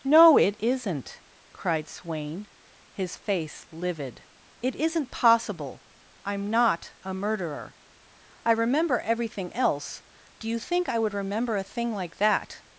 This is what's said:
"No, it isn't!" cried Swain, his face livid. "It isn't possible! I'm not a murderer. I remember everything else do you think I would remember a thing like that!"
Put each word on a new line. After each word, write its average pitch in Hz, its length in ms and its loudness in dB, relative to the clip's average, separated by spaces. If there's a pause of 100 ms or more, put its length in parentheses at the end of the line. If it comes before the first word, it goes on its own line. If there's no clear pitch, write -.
"No, 311 340 8
it 196 200 4
isn't!" 220 640 -2 (320)
cried 160 340 -2
Swain, 160 600 -8 (440)
his 185 260 -6
face 170 540 -4
livid. 160 520 -6 (380)
"It 254 140 -2
isn't 320 360 -2
possible! 175 720 0 (420)
I'm 202 240 -4
not 220 440 0 (100)
a 190 100 -6
murderer. 185 640 -4 (680)
I 233 80 2
remember 247 500 2
everything 220 520 -4
else 180 480 -2 (360)
do 220 100 -8
you 226 100 -2
think 349 300 -2
I 240 100 -2
would 220 140 0
remember 202 460 -2
a 196 60 -2
thing 233 280 -4
like 190 240 -6
that!" - 460 0 (160)